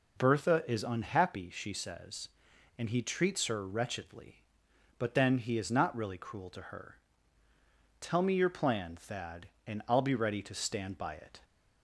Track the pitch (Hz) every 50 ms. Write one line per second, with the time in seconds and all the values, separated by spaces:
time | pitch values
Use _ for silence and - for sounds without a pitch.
0 | _ _ _ - 127 131 139 143 - 175 165 160 - - 117 107 131 127 120 117
1 | 104 - - 151 180 180 - 104 90 87 - - - 104 95 - - 98 87 85
2 | 87 92 - - - - _ _ _ _ _ - - _ _ - 117 101 117 123
3 | 113 - - - 175 196 190 - - - 113 107 98 95 98 110 123 123 - -
4 | - - - - - - - _ _ _ _ _ _ _ _ _ _ _ _ _
5 | 123 117 - 139 135 127 131 127 107 120 117 113 101 90 113 131 160 180 - 117
6 | 110 98 95 90 - - - 104 92 92 - 95 90 - - 92 98 - - _
7 | _ _ _ _ _ _ _ _ _ _ _ _ _ _ _ _ _ _ _ _
8 | - - 165 175 185 190 190 185 185 180 180 - - 139 117 101 90 85 85 85
9 | - - 107 98 90 85 82 85 87 - _ _ _ 120 107 107 - - 120 131
10 | 131 135 135 110 113 107 104 101 95 - 98 - - - - 104 95 95 95 -
11 | 92 80 76 78 - - - - _ _ _ _ _ _ _ _